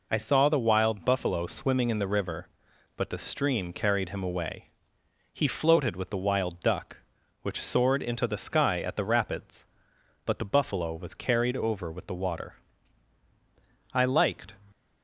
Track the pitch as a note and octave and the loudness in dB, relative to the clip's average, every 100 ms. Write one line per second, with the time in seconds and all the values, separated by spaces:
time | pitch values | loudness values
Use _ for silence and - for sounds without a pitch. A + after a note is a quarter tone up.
0 | _ A2 - C3+ C#3+ C#3+ A2+ A2 A2 G#2+ | _ -2 2 4 4 4 4 4 4 2
1 | - B2+ A2+ F2+ F2 - C3+ C3 A#2+ G#2+ | 0 2 2 0 -2 -2 0 0 0 0
2 | G2 G#2 F2+ E2 - _ _ _ _ - | 0 0 -2 -6 -10 _ _ _ _ -6
3 | - F2+ - - C#3+ B2 F2 - G#2 G2+ | -4 -4 -8 -2 0 0 -2 -2 0 0
4 | F2+ G2 F#2 F2+ E2 D#2+ - _ _ _ | -2 -4 -2 -2 -4 -8 -16 _ _ _
5 | _ _ _ - D3 - D#3+ E3 B2 F#2 | _ _ _ -2 -2 2 4 4 4 -4
6 | F#2+ G2 G2 G2 F2+ F2 A#2 F#2 - - | -4 -2 0 0 0 0 0 0 -6 -20
7 | _ _ _ _ G2+ - - B2+ B2+ C#3 | _ _ _ _ -6 -4 -2 2 2 0
8 | A#2+ A#2 A#2 G#2 - D#3+ B2+ F2+ F2+ - | -2 -4 -4 -4 -2 0 2 0 -2 -4
9 | G2+ A#2 - E2 - - _ _ _ _ | 0 0 0 -6 -8 -20 _ _ _ _
10 | _ _ - - G2+ C#3+ C3+ F#2+ E2+ E2 | _ _ -4 -2 2 2 2 -2 -2 -4
11 | F2+ - - A#2+ A#2+ B2+ A2+ G#2+ E2 E2+ | -8 -6 0 2 2 0 -2 -2 -6 -8
12 | - F2+ F#2 E2 E2+ - _ _ _ _ | -8 -4 -2 -4 -8 -14 _ _ _ _
13 | _ _ _ _ _ _ _ _ _ B2+ | _ _ _ _ _ _ _ _ _ 0
14 | B2+ C#3 D3+ E2+ - - - _ _ _ | 2 4 2 -2 -14 -20 -20 _ _ _